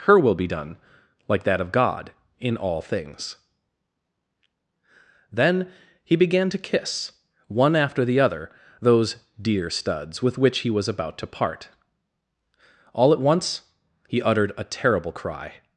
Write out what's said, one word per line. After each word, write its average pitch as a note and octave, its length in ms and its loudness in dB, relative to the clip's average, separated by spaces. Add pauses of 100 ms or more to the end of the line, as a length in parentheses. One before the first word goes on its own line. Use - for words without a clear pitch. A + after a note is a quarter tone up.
Her G3+ 140 8
will B2 140 4
be F2+ 140 0
done, D#2+ 320 -8 (500)
like G2+ 160 0
that F#2+ 160 0
of F2+ 140 -4
God, F#2 380 -2 (280)
in A#2+ 160 -4
all E2+ 260 -4
things." - 540 -10 (1900)
Then, F3+ 400 0 (360)
he E3+ 100 2
began F#3 360 2
to F#3 140 -8
kiss, - 460 -6 (360)
one C3+ 280 2
after C#3 300 0
the B2 140 2
other, E2+ 300 0 (300)
those A#2 360 4 (260)
dear G2 280 0
studs D#2+ 520 -6
with B2 160 0
which B2+ 220 2
he A#2+ 100 -2
was G#2 180 -2
about E2 300 -8
to - 80 -10
part. - 440 -6 (1200)
All C3 180 4
at C#3+ 80 2
once D#3 420 0 (460)
he C#3+ 140 -2
uttered G#2+ 340 2
a G#2+ 80 -10
terrible F2+ 480 -2
cry. D2+ 500 -12 (140)